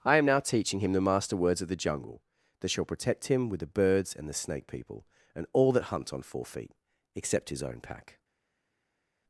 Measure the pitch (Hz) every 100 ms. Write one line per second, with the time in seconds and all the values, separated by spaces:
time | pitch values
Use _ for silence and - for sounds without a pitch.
0 | 127 151 143 139 - 117 98 98 98 95
1 | 95 95 - 98 87 90 87 90 - 73
2 | 57 55 _ _ _ _ 92 - 85 82
3 | - - - 131 120 92 80 - 95 98
4 | 92 - 76 71 - 71 - 65 62 52
5 | _ _ _ - 82 139 131 123 - 82
6 | 64 67 - 65 62 69 53 _ _ _
7 | _ - - - - 69 67 58 - -
8 | - _ _ _ _ _ _ _ _ _
9 | _ _